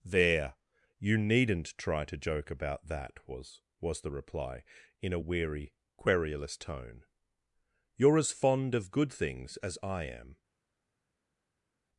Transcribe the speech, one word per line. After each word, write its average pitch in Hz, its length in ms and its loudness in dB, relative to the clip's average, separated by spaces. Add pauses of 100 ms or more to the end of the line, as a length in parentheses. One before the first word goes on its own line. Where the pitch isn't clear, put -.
"There, 85 520 4 (420)
you 104 200 2
needn't 107 600 2
try 78 280 -2
to 80 120 -10
joke 76 320 -4
about 71 380 -6
that," 73 400 -10
was 65 340 -14 (180)
was 82 220 -4
the 78 80 -8
reply, 67 540 -8 (360)
in 90 140 -4
a 87 60 -2
weary, 78 560 -4 (240)
querulous 76 580 0
tone. 60 500 -12 (920)
"You're 143 200 8
as 151 140 2
fond 135 440 2
of 98 160 -2
good 143 200 2
things 65 460 -6
as 95 260 -6
I 95 220 -4
am." 60 320 -12 (1600)